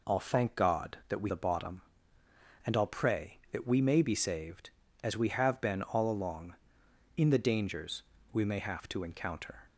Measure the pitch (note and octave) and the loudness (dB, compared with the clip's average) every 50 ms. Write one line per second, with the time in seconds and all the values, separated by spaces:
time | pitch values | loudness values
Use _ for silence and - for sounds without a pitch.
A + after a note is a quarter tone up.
0 | _ - G2+ F#2 - - - B2+ B2 A2+ - - G2 F2+ E2+ D#2 - - - - | _ 0 0 0 0 0 2 2 2 0 2 2 2 4 4 2 -4 -8 -12 -16
1 | - _ G#2 - G2+ G2+ F#2 E2 - F#2 F2 E2+ - E2+ F2+ F#2 - _ _ _ | -6 _ -4 -2 0 -2 -2 -2 0 0 0 0 -2 -8 -10 -12 -16 _ _ _
2 | _ _ _ - _ _ _ - - - - - - - A2 A2 G#2 - - - | _ _ _ -20 _ _ _ -20 -20 -20 -20 -6 -4 0 2 2 2 0 0 0
3 | - B2+ G#2 D#2+ D#2+ - - - - _ - - - A#2+ B2 C3+ C3+ C3+ C#3+ D#3+ | 2 2 2 0 -4 -10 -16 -20 -14 _ -8 -6 0 2 4 4 6 6 4 4
4 | D#3 B2 G#2 - - G2 F2 D#2+ D#2+ E2 F#2 - - - _ _ _ _ _ _ | 4 4 0 0 0 -2 -2 -4 -6 -10 -12 -14 -18 -20 _ _ _ _ _ _
5 | - A2+ G2+ A2 A#2 G#2+ - - C3 C3 B2 - - G#2+ G2 F#2+ - - - A2+ | -4 -4 0 0 0 0 2 2 2 2 2 2 -2 -2 -2 -2 -4 0 0 0
6 | A2 A2+ A2 G2+ F#2+ F2+ E2 D#2+ E2+ F2 - _ _ _ _ _ _ _ _ _ | 2 2 0 -2 -2 -4 -6 -8 -12 -14 -16 _ _ _ _ _ _ _ _ _
7 | _ _ _ - D#3 D3+ C#3 B2 G#2 B2+ A2 A2 G#2 F#2+ - D#2 D#2+ - - - | _ _ _ 2 4 4 4 4 4 2 0 2 0 -2 -4 -8 -8 -8 -10 -12
8 | _ _ - - - _ - A2 G#2+ G2+ G#2 G2 - G#2 F#2 E2+ - - - G2+ | _ _ -20 -20 -20 _ 0 0 2 2 0 -2 -4 -4 -8 -8 -8 -8 -6 -6
9 | F2+ E2 E2+ - - F2 D#2+ D#2 - - - - - _ _ | -6 -6 -8 -8 -6 -6 -6 -6 -10 -14 -14 -18 -20 _ _